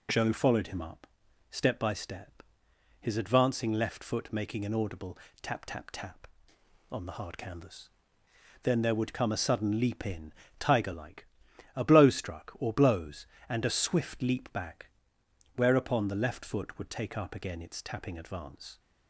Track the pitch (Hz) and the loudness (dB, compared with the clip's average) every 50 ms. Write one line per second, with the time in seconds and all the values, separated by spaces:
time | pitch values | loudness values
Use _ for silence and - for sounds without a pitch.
0 | _ - - 117 113 110 110 - - 135 120 110 95 - 95 87 80 80 - - | _ 0 2 4 4 4 2 4 4 4 4 4 0 -2 -6 -8 -8 -8 -14 -18
1 | - _ _ _ _ _ _ _ _ _ - - - 131 - - 110 107 107 - | -20 _ _ _ _ _ _ _ _ _ -8 0 0 0 0 2 -2 -2 -2 -4
2 | - - 98 92 101 - _ _ - _ _ _ _ _ _ _ _ _ _ _ | -8 -12 -12 -14 -14 -20 _ _ -20 _ _ _ _ _ _ _ _ _ _ _
3 | - 123 101 110 104 90 123 131 127 131 127 - 123 113 107 110 113 101 - - | -6 -2 -2 -2 0 4 6 6 6 4 2 -2 -4 -2 0 0 -2 -2 -4 -12
4 | - - - 117 - - - 107 107 - - 110 101 101 113 110 110 101 - 95 | -8 -4 -4 -4 -4 -4 -6 -6 -6 -4 -6 -6 -4 -2 0 0 0 -2 -4 -8
5 | 98 90 87 - - - _ - - - 120 - - - - - - - - - | -10 -12 -12 -14 -18 -20 _ -14 -10 -8 -8 -8 -8 -10 -10 -10 -10 -12 -12 -12
6 | - 95 - - - - _ - - _ _ _ _ _ _ _ _ _ 131 110 | -12 -12 -14 -20 -20 -20 _ -20 -20 _ _ _ _ _ _ _ _ _ -8 -8
7 | 90 87 - - - 85 - - - 92 85 85 80 - - - - _ _ _ | -8 -8 -8 -8 -10 -10 -10 -12 -10 -10 -10 -12 -12 -14 -18 -20 -20 _ _ _
8 | _ _ _ _ _ _ _ _ - - - - - 131 123 117 113 117 113 110 | _ _ _ _ _ _ _ _ -20 -20 -20 -4 0 0 2 2 2 2 2 2
9 | 110 - - - 127 107 107 - - - 127 101 107 104 104 110 123 120 - _ | 0 -2 -2 -2 0 0 0 0 0 0 0 2 2 0 2 2 2 0 0 _
10 | - 104 87 80 78 78 - - - - _ - - - 139 117 104 101 85 82 | -6 -6 -6 -6 -10 -14 -16 -20 -20 -20 _ -4 2 4 4 4 4 -2 -6 -8
11 | 76 78 - - - _ _ _ - _ _ - - - _ 135 123 - 156 156 | -12 -16 -18 -20 -20 _ _ _ -20 _ _ -20 -20 -12 _ -4 4 8 10 12
12 | 147 131 - - - - 80 76 - - - - 131 117 107 - 139 131 110 90 | 12 10 8 4 -6 -8 -10 -10 -14 -18 -8 -4 -4 -2 4 6 6 6 6 2
13 | 80 76 73 - - _ - - - - 123 113 110 120 - - - - - 170 | -2 -8 -12 -16 -18 _ -20 -20 -8 -6 -4 -2 -2 -2 0 -2 -2 0 0 0
14 | 139 - - - 127 123 127 127 - - - - 87 82 - _ - _ _ _ | 0 -2 -8 -4 -2 0 0 -2 -4 -8 -8 -8 -8 -8 -14 _ -20 _ _ _
15 | _ _ _ _ _ _ _ _ _ _ _ - 123 123 131 131 127 - 131 113 | _ _ _ _ _ _ _ _ _ _ _ 4 4 6 6 4 2 2 0 0
16 | 104 98 101 101 117 123 - - - - - 104 92 - - - 98 - - - | 0 0 0 0 -2 -2 -4 -6 -8 -6 -4 -4 -6 -6 -10 -12 -10 -8 -6 -6
17 | 113 - - 110 95 87 - 95 - 95 87 82 82 85 - - - - - - | -6 -6 -4 -6 -8 -6 -8 -8 -8 -8 -8 -8 -10 -10 -12 -12 -10 -10 -10 -8
18 | - - 87 82 80 - 98 87 76 67 71 - - - - _ _ _ _ _ | -8 -10 -10 -10 -10 -8 -8 -8 -8 -10 -14 -16 -18 -18 -18 _ _ _ _ _
19 | _ | _